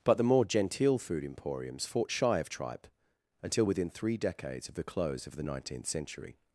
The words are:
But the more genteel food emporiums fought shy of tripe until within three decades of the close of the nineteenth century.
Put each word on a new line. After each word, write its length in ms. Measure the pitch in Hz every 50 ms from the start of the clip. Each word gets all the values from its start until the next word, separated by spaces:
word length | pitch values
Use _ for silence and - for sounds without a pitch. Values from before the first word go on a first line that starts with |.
| _
But 140 | - 110
the 60 | 107 117
more 220 | 120 131 131 117
genteel 520 | 95 - 110 98 92 - - 139 139 135
food 260 | 117 - - 90 78 69
emporiums 640 | 71 67 - - 73 69 65 64 64 64 67 -
fought 240 | - - 120 110 -
shy 300 | - - 127 123 107 85
of 100 | 73 -
tripe 400 | - - 69 60 60 - - - _ _ _ _ _ _ _ _ _ _
until 220 | - 92 - 117
within 280 | 110 98 95 92 90 85
three 260 | - - - 113 117
decades 520 | 107 - 95 90 - 80 67 65 62 - -
of 60 | 71
the 100 | - 82
close 420 | - - 95 87 76 67 64 -
of 100 | 71 69
the 60 | 73
nineteenth 460 | 76 76 69 67 - - 65 62 -
century. 500 | - - 82 73 - - - - - - _ _ _